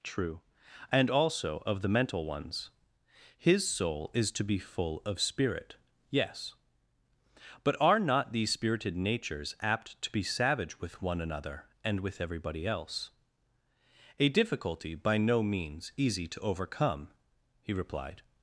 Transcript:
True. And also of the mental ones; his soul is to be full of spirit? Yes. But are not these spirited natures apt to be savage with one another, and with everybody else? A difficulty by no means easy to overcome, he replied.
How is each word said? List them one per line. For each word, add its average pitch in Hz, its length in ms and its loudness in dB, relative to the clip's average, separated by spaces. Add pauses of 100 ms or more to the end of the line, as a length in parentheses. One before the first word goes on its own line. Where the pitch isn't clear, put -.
True. 85 380 -4 (500)
And 131 180 6
also 131 560 2
of 101 160 0
the 101 60 0
mental 101 380 2
ones; 78 460 -8 (680)
his 196 300 4
soul 80 460 -2
is 113 180 2
to - 120 -4
be 101 140 0
full 82 480 -4
of 101 140 -4
spirit? - 560 -2 (340)
Yes. - 460 -2 (1080)
But 143 180 2
are 180 180 8
not 139 320 2
these 110 220 2
spirited 110 460 0
natures 92 640 -2
apt - 420 -2
to - 80 -8
be 104 120 0
savage 123 580 0
with - 220 -10
one 87 180 -2
another, 76 460 -6 (180)
and 101 160 0
with 95 200 -6
everybody 82 460 -4
else? 95 440 -6 (1080)
A 143 100 6
difficulty 117 680 0
by 107 220 2
no 113 260 4
means 85 540 -4
easy 98 300 0
to - 140 -10
overcome, 90 720 -2 (500)
he - 120 -6
replied. 78 500 -6 (200)